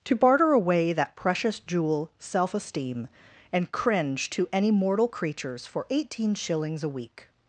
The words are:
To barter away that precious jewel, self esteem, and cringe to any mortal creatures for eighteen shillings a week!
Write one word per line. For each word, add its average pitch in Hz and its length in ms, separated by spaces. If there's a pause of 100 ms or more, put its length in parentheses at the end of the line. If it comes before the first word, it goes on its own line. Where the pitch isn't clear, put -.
To 262 100
barter 277 360
away 175 420
that 156 220
precious 190 440
jewel, 160 600
self 185 340
esteem, 127 540 (440)
and 180 200
cringe 156 600
to 180 220
any 202 180
mortal 196 360
creatures 151 600
for - 240
eighteen 233 440
shillings 156 500
a 156 40
week! 127 420 (180)